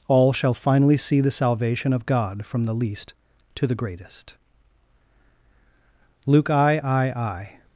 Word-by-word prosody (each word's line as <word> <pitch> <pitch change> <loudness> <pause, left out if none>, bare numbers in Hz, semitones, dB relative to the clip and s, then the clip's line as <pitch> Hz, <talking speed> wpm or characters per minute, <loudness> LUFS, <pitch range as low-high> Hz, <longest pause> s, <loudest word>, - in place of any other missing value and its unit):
All 130 0 +5
shall 125 -1 0
finally 140 +3 +3
see 140 +1 +2
the 140 0 +1
salvation 120 +1 0
of 125 -3 -4
God 105 -6 -2
from 115 +2 -4
the 110 - -3
least 110 -3 -6 0.4
to 140 - -2
the 125 - -2
greatest 95 -5 -11 1.9
LUKE 145 +2 +4
I 150 +1 +3
I 130 -2 -1
I. 100 -4 -7
125 Hz, 140 wpm, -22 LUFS, 115-140 Hz, 1.9 s, All